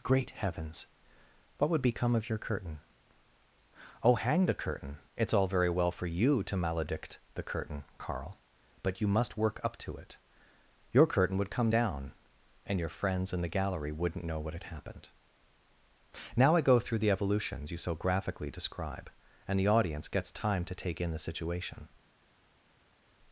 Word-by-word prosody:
"Great 130 0 +2
heavens! 85 -6 -3 0.7
What 145 - +3
would 160 -4 +2
become 120 -1 +2
of 115 0 0
your 110 -2 -2
curtain?" 85 -8 -5 1.2
"Oh, 125 +1 +7
hang 155 +12 +3
the - - +2
curtain!" 70 +1 -6 0.2
"It's - - 0
all 95 -1 +5
very 90 -1 +3
well 90 0 +2
for 90 0 -5
you 115 - +3
to 100 - -2
maledict 85 -3 -3 0.2
the - - -5
curtain, 75 -1 -6
Carl, - - -7 0.4
but 95 -1 -2
you 105 - +1
must 110 +3 +2
work 110 0 0
up - - -2
to - - -8
it. - - -16 0.7
Your 140 +6 +9
curtain 95 - +2
would 100 0 -1
come 120 -2 +2
down, 105 - +1 0.5
and 100 -3 -1
your 80 - -1
friends 95 +2 -1
in 90 - -1
the 85 - -2
gallery 95 -5 -1
wouldn't 85 +3 -3
know 80 -1 -3
what 80 +1 -6
had 85 - -9
happened. 80 -4 -12 1.2
Now 135 +7 +7
I 165 - +5
go 130 -4 +7
through 115 -1 -2
the 105 -2 +4
evolutions 100 -7 -1
you 85 - -4
so 85 0 -2
graphically 90 +4 -2
describe, - - -4 0.4
and 95 0 0
the 95 - +3
audience 90 -9 +3
gets - - 0
time 100 -4 -1
to 90 - -5
take 90 -1 -4
in 85 -1 -1
the 80 - -4
situation. 85 +2 -4
95 Hz, 170 wpm, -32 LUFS, 85-110 Hz, 1.2 s, Your